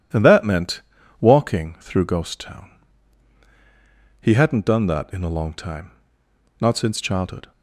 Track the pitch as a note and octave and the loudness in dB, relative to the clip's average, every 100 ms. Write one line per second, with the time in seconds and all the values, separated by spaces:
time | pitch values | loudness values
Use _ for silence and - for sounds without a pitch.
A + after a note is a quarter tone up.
0 | _ A#2+ A#2+ G3+ G#2+ F2+ F2 - _ _ | _ 4 6 6 4 -2 -4 -10 _ _
1 | _ _ A2 C#3+ - F2+ D#2+ E2 - G2 | _ _ 4 6 4 -6 -6 -14 -4 -2
2 | F2 F2 E2 - - - - _ _ _ | 0 -2 -4 -12 -14 -18 -20 _ _ _
3 | _ _ _ _ _ _ _ _ _ _ | _ _ _ _ _ _ _ _ _ _
4 | _ _ - A2 D#3 A#2 G2 A2+ G2+ D2+ | _ _ 2 2 2 0 0 0 0 -2
5 | - F#2 F2 E2 D#2+ E2 F2+ D2+ E2 _ | -4 -8 -6 -4 -6 -8 -12 -14 -16 _
6 | _ _ _ _ _ _ A2+ A2+ A#2 G#2+ | _ _ _ _ _ _ -2 -2 -4 -4
7 | - F#2+ F#2 C2+ - _ | -4 -4 -4 -10 -20 _